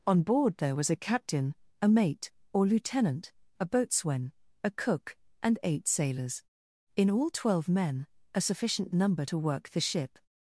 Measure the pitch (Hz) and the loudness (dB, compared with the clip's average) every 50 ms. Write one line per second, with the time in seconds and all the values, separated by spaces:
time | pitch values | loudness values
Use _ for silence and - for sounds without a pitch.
0 | _ 202 190 175 160 202 233 277 294 226 175 - 160 139 135 147 147 - 165 - | _ 4 4 4 4 4 2 2 2 0 0 0 -2 -2 0 -2 0 -2 -2 -2
1 | - - 226 254 _ - 160 143 135 135 151 _ - - _ _ 202 208 220 226 | -2 -2 -2 -2 _ -4 -4 -2 -2 -4 -6 _ -18 -20 _ _ 2 4 4 4
2 | 214 156 139 - - - _ - - _ - 196 196 196 220 220 - - - 262 | 4 2 -2 -4 -12 -16 _ -20 -20 _ 0 0 2 2 2 0 0 -2 -2 0
3 | 233 165 127 156 - - _ - - - _ _ 190 175 - 247 247 - - - | 0 0 0 -2 -8 -14 _ -20 -20 -20 _ _ -6 0 0 0 0 0 -2 -2
4 | - 156 139 127 127 131 _ _ - - _ _ - 208 - - - 247 185 - | 0 -2 -2 -2 -4 -8 _ _ -20 -20 _ _ -6 -6 -4 -2 -2 -2 -2 -2
5 | _ - - _ - - - _ - 226 226 - - 180 151 143 - - - - | _ -12 -18 _ -20 -20 -14 _ -2 -2 -2 0 0 -2 -2 -2 -2 -2 0 0
6 | 151 135 131 131 127 127 - - _ _ _ _ _ _ _ _ _ _ _ - | 0 -2 -2 -4 -6 -8 -8 -10 _ _ _ _ _ _ _ _ _ _ _ 2
7 | 196 196 202 233 285 330 - - - 233 190 170 151 - 180 196 185 156 135 131 | 2 4 4 2 0 0 -2 -2 0 2 2 2 2 2 0 2 0 0 -2 -4
8 | 139 _ _ - - _ - 196 - - 190 - 240 220 - - 202 - 180 175 | -8 _ _ -20 -20 _ -4 -2 -2 -2 -2 -2 -2 -2 -2 -4 -4 0 0 2
9 | 190 202 185 151 143 - 175 160 151 156 139 131 - - - 165 - - - 175 | 2 2 2 0 -2 -4 -4 -2 0 -2 -2 -2 -6 -6 -4 -4 -2 -2 -2 -4
10 | 135 - _ - _ _ _ _ | -4 -6 _ -20 _ _ _ _